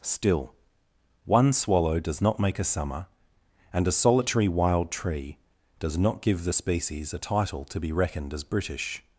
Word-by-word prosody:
Still, - - 0 0.7
"one 120 +7 +6
swallow 85 -10 +2
does 80 +1 -5
not 110 +1 +2
make 100 -2 0
a - - 0
summer," 75 +5 -2 0.6
and 90 +1 0
a - - +3
solitary 120 -1 +4
wild 85 -1 +1
tree 75 -6 -5 0.4
does 80 0 -4
not 105 +6 +1
give 95 -6 0
the 90 0 -1
species 80 -5 -2
a - - -5
title 100 -8 -2
to - - -7
be 80 -1 -5
reckoned 80 -4 -2
as 75 -1 -6
British. - - -4
90 Hz, 165 wpm, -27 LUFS, 80-100 Hz, 0.7 s, one